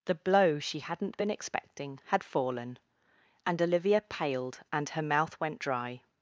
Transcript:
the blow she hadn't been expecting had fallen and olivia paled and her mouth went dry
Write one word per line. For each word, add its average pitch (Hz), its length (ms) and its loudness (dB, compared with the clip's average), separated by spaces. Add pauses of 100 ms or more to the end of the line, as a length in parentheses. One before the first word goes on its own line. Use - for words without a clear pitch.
the 180 100 0
blow 185 440 4
she 147 200 -6
hadn't 170 380 -6
been 208 140 -2
expecting - 760 -8
had 196 180 2
fallen 123 540 -2 (680)
and 170 140 0
olivia 175 400 4
paled 127 600 -4 (120)
and 147 180 -2
her 160 120 -2
mouth 151 380 0
went 156 200 -4
dry 123 440 -4 (200)